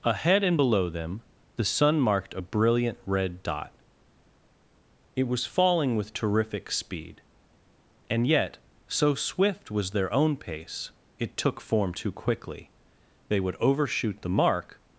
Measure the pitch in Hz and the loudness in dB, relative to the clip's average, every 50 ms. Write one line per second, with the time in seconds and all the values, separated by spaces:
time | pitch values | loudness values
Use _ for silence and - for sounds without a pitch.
0 | - 120 110 98 - 165 190 202 196 180 175 151 139 123 113 98 92 87 80 85 | 2 0 0 2 2 2 2 4 4 2 2 4 4 4 4 2 2 0 -2 -4
1 | 82 82 92 113 - _ _ _ _ _ _ - 110 - - - 151 147 160 156 | -6 -6 -6 -8 -10 _ _ _ _ _ _ -4 -2 -2 2 2 4 4 4 4
2 | 131 110 101 98 - - - 95 90 - - 107 110 117 120 120 120 120 98 - | 4 4 2 2 0 -4 -10 -10 -8 -2 0 2 4 4 4 2 0 -2 -4 -6
3 | - 95 98 95 95 92 87 90 - 87 76 76 - - _ _ _ _ _ _ | -4 -2 0 0 0 -2 -4 -6 -6 -6 -4 -4 -6 -10 _ _ _ _ _ _
4 | _ _ _ _ _ _ _ _ _ _ _ _ _ _ _ _ _ _ _ _ | _ _ _ _ _ _ _ _ _ _ _ _ _ _ _ _ _ _ _ _
5 | _ _ _ 131 131 120 123 120 - - - - 180 185 180 170 147 131 120 107 | _ _ _ -2 0 0 0 -4 -4 -4 0 2 4 4 4 2 2 2 0 0
6 | 101 - - - - 107 101 110 107 - - 95 - - - - - - 95 82 | -2 -4 -6 -4 -2 2 2 2 0 0 -4 -8 -6 -6 -8 -8 -6 -6 -10 -10
7 | 80 85 - - _ _ _ _ _ _ _ _ _ _ _ _ _ _ _ _ | -10 -12 -16 -20 _ _ _ _ _ _ _ _ _ _ _ _ _ _ _ _
8 | _ _ 117 117 120 135 156 139 98 85 - - _ _ _ _ _ _ - - | _ _ 0 0 2 2 2 2 0 -2 -6 -16 _ _ _ _ _ _ -2 2
9 | 151 147 143 - - - - - 190 208 185 - _ - 107 104 98 90 101 101 | 2 2 2 0 -4 -6 0 2 2 2 0 -4 _ -4 -2 -2 -2 0 0 -2
10 | 95 90 104 131 156 156 147 131 - - 80 78 82 - - - - - _ _ | 0 2 2 2 2 2 0 -2 -6 -10 -10 -10 -10 -12 -12 -12 -12 -14 _ _
11 | _ _ _ _ 120 - - - - 143 123 - - - 117 110 101 92 85 - | _ _ _ _ -8 -6 -6 -2 -2 -2 -4 -4 -4 -2 0 0 2 0 -2 -4
12 | - 104 - - - - 117 - - - 78 85 82 _ _ _ _ _ _ _ | -6 -6 -6 -4 -2 -2 -2 -2 -6 -12 -12 -12 -14 _ _ _ _ _ _ _
13 | _ _ _ _ _ _ 107 98 92 92 90 - 113 131 139 143 147 123 - - | _ _ _ _ _ _ 0 0 2 0 -2 2 2 2 2 2 0 -2 -2 -2
14 | - 107 98 - - 90 92 117 170 160 101 87 - - - - _ _ _ | -2 -2 -4 -4 -4 -2 0 2 2 2 0 -2 -4 -10 -20 -20 _ _ _